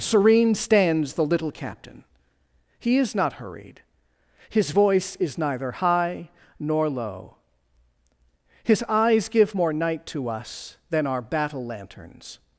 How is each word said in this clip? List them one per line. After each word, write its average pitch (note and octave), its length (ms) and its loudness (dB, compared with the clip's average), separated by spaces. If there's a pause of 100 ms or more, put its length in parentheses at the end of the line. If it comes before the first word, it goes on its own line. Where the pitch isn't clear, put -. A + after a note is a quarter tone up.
Serene A3 540 4
stands E3 580 2
the D#3+ 120 0
little D#3+ 260 -2
captain, - 520 -14 (760)
He A#3+ 180 0
is C4+ 160 -2
not E3+ 200 0
hurried, G2 480 -16 (680)
his G3+ 220 0
voice G3 480 2
is E3 200 -2
neither C3+ 340 -4
high F3 580 -2 (280)
nor D#3 320 0
low, G#2+ 460 -8 (1300)
His A3 240 4
eyes A3+ 400 2
give G#3 260 4
more F3 180 0
night E3 360 -2
to C3+ 200 -6
us - 500 -10 (120)
than D#3 160 0
our C3 160 -2
battle D3 440 -4
lanterns. G2 760 -14 (200)